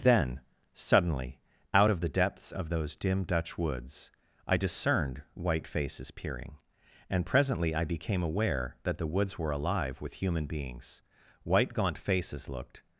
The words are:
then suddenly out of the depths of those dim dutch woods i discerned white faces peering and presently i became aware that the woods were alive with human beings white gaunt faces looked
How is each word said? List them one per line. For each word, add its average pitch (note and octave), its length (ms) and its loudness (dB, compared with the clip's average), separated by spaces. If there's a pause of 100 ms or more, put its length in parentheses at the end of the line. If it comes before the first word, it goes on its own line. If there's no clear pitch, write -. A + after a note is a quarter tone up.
then D#2+ 400 4 (320)
suddenly D#2 640 2 (340)
out G#2 180 8
of F2+ 140 2
the E2+ 80 0
depths - 420 0
of E2 180 -6
those D#2+ 260 -2
dim F#2+ 280 0
dutch E2 340 -2
woods C2 540 -4 (360)
i F#2+ 80 2
discerned F2 720 2 (100)
white E2 320 -2
faces - 460 -4
peering C2+ 460 -8 (520)
and F2+ 160 0
presently G2 480 2
i D#2 120 0
became F2 360 -2
aware D#2+ 600 -2
that E2+ 140 -2
the E2 100 -2
woods F#2+ 320 0
were D#2 120 -2
alive D2 500 -2
with D2 140 -8
human E2 320 0
beings C#2 540 -8 (420)
white G2 300 2
gaunt F#2 240 0
faces - 520 -2
looked C2 340 -10 (160)